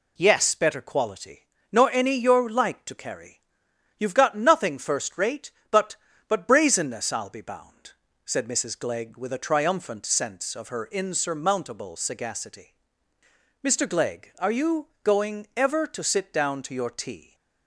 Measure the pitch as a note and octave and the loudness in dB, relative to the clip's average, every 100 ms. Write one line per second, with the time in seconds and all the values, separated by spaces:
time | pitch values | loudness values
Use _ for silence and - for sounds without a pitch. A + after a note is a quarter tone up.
0 | _ - F#3 G3 - - D#3+ C#3 - C#3+ | _ 2 4 4 2 2 0 0 -4 -2
1 | A2+ F#2+ - C#2+ _ _ _ G#3+ B3+ B3+ | -2 -6 -18 -20 _ _ _ 4 4 4
2 | B3+ C4+ B3 B3 A#3+ A3+ G#3+ - - - | 0 0 4 4 4 0 -2 -4 -14 -12
3 | B2+ F2+ E2 _ _ _ _ _ _ _ | -12 -12 -16 _ _ _ _ _ _ _
4 | G#3 F3+ B3+ G#3 B3+ D#4+ F#3+ C#3+ - C#3 | 2 4 4 4 4 4 2 -4 -4 -2
5 | - - G#3 C#4+ - _ _ G#3+ G3+ - | -4 -2 -2 -2 -14 _ _ 2 2 -12
6 | _ _ _ G#3+ F3 C4+ D4+ G3 D3 A2 | _ _ _ -2 6 6 6 2 0 -4
7 | - A#2+ G2+ A2+ G2 F#2 - _ - _ | -6 -6 -8 -12 -12 -12 -14 _ -20 _
8 | _ _ - C#3 A2+ B2 A#2+ - B2 A#2 | _ _ -4 -4 -2 -4 -4 -8 -6 -6
9 | A2+ A#2 B2 B2+ - D3+ D3+ F#3+ - A2 | -8 -10 -8 -8 0 2 2 -2 -6 -10
10 | - - A#2+ F#2+ - - A2 A#2+ A2 G3 | -2 -2 -2 -8 -10 -10 -8 -8 -6 -6
11 | F#3+ F3 - D#3 E3+ G3 C#3+ G#2 G2 E2+ | -4 -4 -4 -2 0 0 -4 -12 -12 -8
12 | - B2+ A#2 G#2 A2 - F2 _ _ _ | -8 -6 -8 -8 -12 -16 -20 _ _ _
13 | _ _ _ _ _ _ C#4 - D4 E3+ | _ _ _ _ _ _ -2 0 0 2
14 | C#3+ F2 - - F#3 A#3+ D#4+ D#4+ C#4+ _ | 0 -2 -18 -4 -2 0 0 -2 -4 _
15 | - G3+ G#3+ G#3 G#3 - C4+ D#4 D#4 - | 2 2 2 -8 -10 0 0 2 -4 -4
16 | D#3+ G3 - D#3 C#3+ C#3 B2+ B2+ A#2+ - | -2 -2 0 0 0 -2 -6 -4 -4 -6
17 | - F2+ C#2 _ _ _ | -10 -12 -16 _ _ _